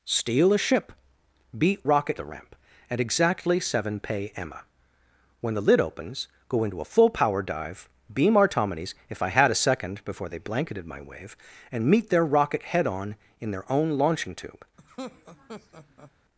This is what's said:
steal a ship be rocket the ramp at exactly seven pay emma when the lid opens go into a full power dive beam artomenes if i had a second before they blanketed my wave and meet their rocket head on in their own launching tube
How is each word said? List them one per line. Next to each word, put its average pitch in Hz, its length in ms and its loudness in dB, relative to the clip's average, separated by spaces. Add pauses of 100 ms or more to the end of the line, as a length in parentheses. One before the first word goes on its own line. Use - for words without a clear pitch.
steal 143 460 2
a 208 60 2
ship - 340 0 (640)
be 175 260 2
rocket 147 340 2
the 76 120 -6
ramp 71 300 -14 (360)
at 120 100 -2
exactly 170 580 2
seven 104 400 -2
pay 104 380 -6
emma 80 260 -10 (760)
when 113 140 -2
the 101 80 -2
lid 240 180 6
opens 87 480 -6 (200)
go 113 160 0
into 95 160 -6
a 76 100 -8
full 226 180 6
power 107 320 0
dive 80 480 -8 (240)
beam 175 220 2
artomenes 101 580 2 (160)
if - 140 -6
i 92 60 0
had 127 220 6
a 107 100 0
second 101 440 -2
before 95 240 -8
they 82 100 -8
blanketed 107 460 -6
my 71 160 -12
wave 69 340 -16 (380)
and 117 160 0
meet 220 220 4
their 170 160 4
rocket 147 340 2
head 170 260 0
on 101 300 -4 (240)
in 110 120 -4
their 95 200 -8
own 151 240 2
launching 143 380 0
tube - 320 -16 (1700)